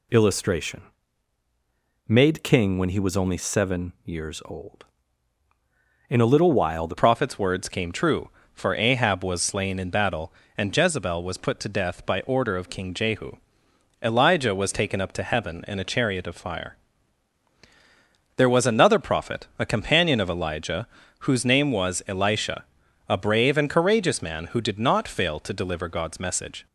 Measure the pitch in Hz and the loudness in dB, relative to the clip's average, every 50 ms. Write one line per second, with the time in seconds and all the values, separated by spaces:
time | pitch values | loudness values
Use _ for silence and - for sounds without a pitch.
0 | _ _ - 117 107 101 - - - 110 90 78 - - - - - - _ _ | _ _ 4 6 6 6 2 2 -2 -2 -2 -2 -4 -8 -12 -12 -20 -20 _ _
1 | _ _ _ _ _ _ _ _ _ _ _ _ _ _ _ _ _ _ _ _ | _ _ _ _ _ _ _ _ _ _ _ _ _ _ _ _ _ _ _ _
2 | _ - 110 120 139 156 160 - - - 151 131 104 98 92 92 92 92 92 104 | _ 4 6 6 8 6 4 0 2 4 4 4 4 2 2 0 0 0 0 0
3 | 95 95 87 98 92 92 90 82 - - - 107 101 95 92 87 87 87 - _ | -2 0 0 0 0 0 0 -2 -4 -2 0 0 0 0 -2 -4 -4 -8 -12 _
4 | _ - 85 80 78 78 76 - - - 80 80 - - - _ - _ _ _ | _ -10 -8 -8 -8 -8 -10 -12 -14 -14 -14 -14 -14 -16 -20 _ -20 _ _ _
5 | _ _ _ _ _ _ _ _ _ _ _ _ _ _ _ _ _ _ _ _ | _ _ _ _ _ _ _ _ _ _ _ _ _ _ _ _ _ _ _ _
6 | _ _ 139 120 117 117 139 151 170 185 139 104 82 78 82 82 85 80 - - | _ _ 2 4 4 6 6 6 6 6 4 4 2 2 0 -4 -6 -6 0 4
7 | - 117 117 - 147 127 - - 101 92 90 92 - - - 101 90 87 87 - | 4 4 6 4 0 -4 -2 -2 0 0 0 -2 -4 -6 -6 -6 -6 -6 -4 -2
8 | - 165 120 - - - _ _ _ _ _ - - 104 92 - 104 120 135 120 | 0 0 0 0 -4 -10 _ _ _ _ _ -4 -2 -2 0 2 2 2 2 4
9 | 127 107 98 90 95 92 90 85 - - - 98 95 95 95 95 92 90 - 104 | 2 2 2 0 -2 -4 -2 -2 -2 -2 -2 -2 -2 -2 -4 -4 -4 -2 0 0
10 | 104 95 87 78 - - _ _ _ _ _ - 107 101 - - 170 185 151 127 | 0 0 -2 -4 -10 -10 _ _ _ _ _ -4 -4 0 2 2 2 2 0 -2
11 | 92 90 85 85 87 90 92 - - 147 127 - - 117 101 107 92 87 - - | -4 -4 -4 -4 -4 -6 -8 -6 -6 -6 -6 -4 -8 -4 -4 -2 -2 -2 -4 -6
12 | - - 95 95 - - 131 131 127 110 95 90 90 - - - 95 92 87 - | -4 -4 -4 -2 -2 -2 -2 0 0 0 -2 -4 -6 -8 -10 -10 -10 -8 -4 -2
13 | 110 113 110 - - 64 - - _ _ _ _ _ _ _ _ _ _ _ _ | -2 -2 -2 -4 -8 -14 -14 -16 _ _ _ _ _ _ _ _ _ _ _ _
14 | - 113 113 120 135 160 185 160 127 113 98 95 98 92 - - 107 98 - 98 | -4 0 2 4 4 4 4 2 0 0 0 0 -2 -2 0 -2 -2 -2 -2 -4
15 | 95 - - - 98 - - 120 104 87 82 85 - - 104 98 95 - - 127 | -4 -4 -6 -8 -4 -2 -2 -2 -2 -6 -10 -10 -10 -8 -6 -6 -6 -4 -2 -2
16 | 120 107 95 90 87 87 85 - - 95 85 78 - 78 - _ _ _ _ _ | 0 0 -2 -4 -6 -8 -12 -10 -10 -8 -8 -8 -10 -12 -16 _ _ _ _ _
17 | _ _ _ _ _ _ _ _ _ _ _ _ - _ _ _ _ _ _ _ | _ _ _ _ _ _ _ _ _ _ _ _ -20 _ _ _ _ _ _ _
18 | _ _ _ _ _ _ _ - 131 123 123 123 123 127 110 113 160 208 226 185 | _ _ _ _ _ _ _ 4 4 6 6 4 4 4 6 6 6 6 6 2
19 | - - 101 78 - - - - - _ _ - 117 - - 110 - - 147 160 | 2 0 -2 -2 -2 -6 -12 -12 -12 _ _ -8 -4 -2 -2 -4 0 2 2 2
20 | 175 165 139 110 95 87 85 87 85 78 78 78 - - 85 82 - _ _ - | 4 2 2 0 0 -2 -2 -4 -4 -4 -6 -6 -6 -6 -6 -6 -6 _ _ -20
21 | - _ _ _ - - 135 120 117 123 127 139 147 147 123 98 92 92 90 - | -20 _ _ _ -2 0 0 0 2 2 4 4 4 2 0 0 0 -2 -4 -6
22 | - - 98 92 98 104 107 104 - - - - - _ _ _ _ _ _ _ | -6 -6 -4 0 0 0 0 0 -2 -6 -8 -10 -12 _ _ _ _ _ _ _
23 | _ - 110 95 92 104 107 113 120 139 143 151 147 139 - 170 165 190 220 226 | _ -4 -2 -2 0 0 2 4 4 2 2 2 0 2 2 2 2 4 2 2
24 | 185 165 127 - - 82 80 78 82 - - 117 110 117 98 101 113 139 180 202 | 2 0 -2 -2 -6 -8 -8 -8 -10 -4 -6 -2 -2 -2 -4 0 0 0 0 0
25 | - - - - 98 82 76 78 _ - 107 - 98 90 90 82 90 85 - 87 | -2 -6 -4 -2 -2 -2 -2 -6 _ -8 -6 -6 -4 -4 -4 -4 -4 -6 -4 -4
26 | 82 80 - - 90 90 - - - - - - - _ | -6 -6 -8 -8 -8 -6 -6 -6 -8 -10 -14 -16 -18 _